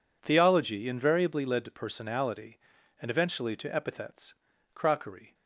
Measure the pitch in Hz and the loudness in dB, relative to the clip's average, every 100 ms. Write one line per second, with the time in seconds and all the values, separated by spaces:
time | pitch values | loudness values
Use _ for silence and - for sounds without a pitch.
0 | _ _ - 156 180 180 117 101 123 127 | _ _ 2 6 6 6 2 -4 -4 0
1 | 139 170 175 151 131 123 117 - 110 - | 2 4 2 0 0 -2 -2 -10 -8 -6
2 | 110 120 135 104 110 - _ _ _ _ | -4 -2 -2 -4 -12 -20 _ _ _ _
3 | 123 123 170 - 117 107 147 156 - - | -2 0 0 0 -4 -4 -4 -4 -4 -8
4 | 110 - - - _ _ _ - 160 147 | -12 -12 -18 -18 _ _ _ 0 2 2
5 | - 92 110 _ | -2 -14 -20 _